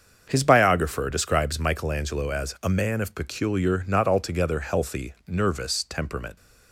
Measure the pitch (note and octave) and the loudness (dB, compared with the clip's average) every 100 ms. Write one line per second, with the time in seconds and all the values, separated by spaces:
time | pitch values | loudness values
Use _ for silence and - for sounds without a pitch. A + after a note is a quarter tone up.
0 | _ _ - C3 C#3 B2 G2+ F2 D#2+ - | _ _ -2 2 6 8 8 4 0 -2
1 | C#2 D2+ - D#2+ D2 D2+ D#2+ D#2 D#2 D2+ | -4 -2 0 0 0 -2 -2 0 -2 -2
2 | D2 D2 C#2+ C#2 C#2 - F#2 F#2+ G#2+ A2 | -2 -4 -4 -4 -6 -4 0 0 0 -2
3 | G2+ - - - A2 G2+ F2+ F#2 F#2 G2+ | -4 -6 -8 -4 -2 2 2 0 0 0
4 | A2 F#2+ - E2+ E2+ D#2 - F2+ D2+ C#2 | 4 2 0 -2 0 -2 0 -2 -2 -6
5 | B1 - - F2+ G2+ D2 B1+ - - - | -10 -14 -8 -2 0 -2 -4 -6 -4 -6
6 | D2+ - A#1+ - _ _ _ | -6 -6 -10 -14 _ _ _